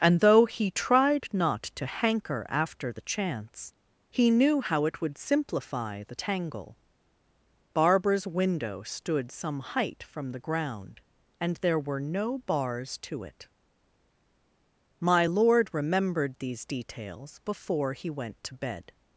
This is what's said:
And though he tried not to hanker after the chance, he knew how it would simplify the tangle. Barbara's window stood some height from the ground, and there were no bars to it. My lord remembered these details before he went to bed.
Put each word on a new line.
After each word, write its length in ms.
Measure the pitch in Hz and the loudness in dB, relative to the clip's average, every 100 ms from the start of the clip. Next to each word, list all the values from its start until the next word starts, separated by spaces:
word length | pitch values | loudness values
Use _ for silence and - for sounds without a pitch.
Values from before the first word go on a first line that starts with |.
And 180 | 170 175 | 6 6
though 260 | 214 220 | 8 8
he 260 | 233 - 202 | 6 0 -4
tried 560 | - - 254 277 294 - | -4 4 4 6 2 -2
not 300 | 190 165 110 - | 0 0 0 -6
to 100 | - | -8
hanker 580 | 135 - 226 220 - 127 - | -8 -2 0 0 -2 -6 -2
after 420 | 143 160 - 127 | -2 -2 -4 -8
the 120 | 110 | -8
chance, 680 | - - 190 120 107 - - _ _ _ _ | -8 -4 -2 -4 -8 -14 -18 _ _ _ _
he 220 | - 233 | 2 4
knew 280 | 233 277 294 | 6 4 2
how 260 | - 156 | 0 0
it 140 | 151 - | 0 -2
would 180 | 160 143 | -6 -6
simplify 880 | - 285 285 151 - 131 110 101 | 0 0 0 -6 -4 -6 -4 -8
the 120 | 104 | -10
tangle. 640 | 120 - 190 165 113 80 - _ _ _ _ _ _ _ _ _ | -8 -4 -4 -4 -8 -12 -18 _ _ _ _ _ _ _ _ _
Barbara's 520 | 160 160 190 202 196 190 | 2 4 4 4 0 -2
window 560 | 165 185 170 117 95 | 0 0 0 -4 -6
stood 480 | 104 - - 151 123 | -10 -8 -2 -2 -2
some 300 | - 160 143 | -8 -6 -6
height 420 | 127 269 180 - | -4 -4 -4 -6
from 300 | - 156 135 | -14 -10 -8
the 80 | 123 | -8
ground, 640 | - 160 147 110 95 113 _ _ _ _ | -4 -4 -2 -6 -12 -18 _ _ _ _
and 180 | 170 165 | -4 0
there 220 | 180 160 | 0 0
were 200 | 143 139 | -2 -4
no 380 | 143 185 220 262 | -4 -4 -4 -6
bars 580 | - 156 127 120 131 - | -2 0 0 -4 -8 -12
to 240 | - 143 | -10 -8
it. 260 | 90 _ - _ _ _ _ _ _ _ _ _ _ _ _ _ _ _ | -10 _ -20 _ _ _ _ _ _ _ _ _ _ _ _ _ _ _
My 240 | 175 175 | 2 4
lord 460 | 170 185 233 233 226 | 4 4 4 4 2
remembered 640 | 156 147 185 190 165 139 131 | -2 0 0 0 0 -2 -4
these 260 | 131 120 | -8 -8
details 760 | - 131 117 - 104 90 143 - | -6 -8 -6 -10 -10 -12 -16 -12
before 500 | - 208 - 165 135 | -8 -8 -4 -2 -2
he 160 | 127 175 | -4 -8
went 320 | 143 117 - | -6 -8 -10
to 100 | - | -16
bed. 380 | 131 131 92 - _ _ | -8 -8 -8 -12 _ _